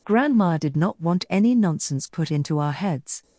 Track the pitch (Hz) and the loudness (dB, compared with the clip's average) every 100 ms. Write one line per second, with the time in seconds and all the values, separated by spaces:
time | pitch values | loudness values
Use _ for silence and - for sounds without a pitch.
0 | - 220 294 240 185 160 151 147 180 - | 2 2 4 4 2 2 0 0 -2 -2
1 | 165 180 - 190 226 247 190 151 - 135 | -2 -2 0 2 4 4 2 -2 -4 -6
2 | - - 160 151 147 151 147 143 196 139 | -6 -6 -2 -2 0 -2 -2 -4 -4 -4
3 | - - _ | -8 -16 _